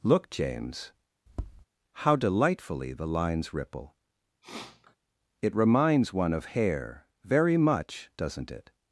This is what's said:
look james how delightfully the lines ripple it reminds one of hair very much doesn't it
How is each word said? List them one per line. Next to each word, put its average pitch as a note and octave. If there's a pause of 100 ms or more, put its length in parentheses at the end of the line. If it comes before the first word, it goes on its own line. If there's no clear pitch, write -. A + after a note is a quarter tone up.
look D3
james B1 (1000)
how D3+
delightfully G2
the D#2
lines E2
ripple C#2+ (1500)
it G#2
reminds B2
one F2+
of D#2+
hair D2 (160)
very E3
much D3+
doesn't D2
it A#1+ (200)